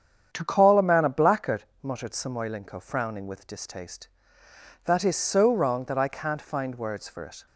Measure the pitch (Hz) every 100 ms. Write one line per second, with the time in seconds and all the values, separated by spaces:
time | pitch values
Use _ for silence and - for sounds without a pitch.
0 | _ _ _ - 165 - 196 202 185 170
1 | 151 127 160 208 - 107 _ _ 135 123
2 | 113 - 135 123 113 107 98 98 - 135
3 | 113 104 98 98 - 101 - 95 90 -
4 | - _ _ _ _ - - _ - 175
5 | 190 160 - 196 220 226 135 123 127 135
6 | 135 - 156 151 - 143 131 123 110 104
7 | - - 76 - _